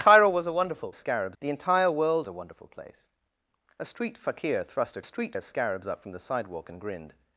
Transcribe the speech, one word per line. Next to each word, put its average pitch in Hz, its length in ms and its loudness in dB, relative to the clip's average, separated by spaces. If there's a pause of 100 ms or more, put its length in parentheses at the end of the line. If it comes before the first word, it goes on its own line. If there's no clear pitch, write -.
Cairo 208 300 10
was 175 160 -2
a 170 60 -4
wonderful 165 400 -4
scarabs! 98 460 -4
The 143 100 -4
entire 180 420 2
world 156 360 0
a 95 60 -10
wonderful 90 340 -14
place! - 420 -18 (720)
A 139 60 -8
street - 340 -8
fakir 123 440 -2
thrust - 320 -4
a 98 80 -8
street - 340 -8
of 95 100 -6
scarabs 98 440 -4
up 90 180 -8
from 98 80 -12
the 90 80 -12
sidewalk 98 480 -6
and 87 100 -16
grinned. 90 360 -10 (240)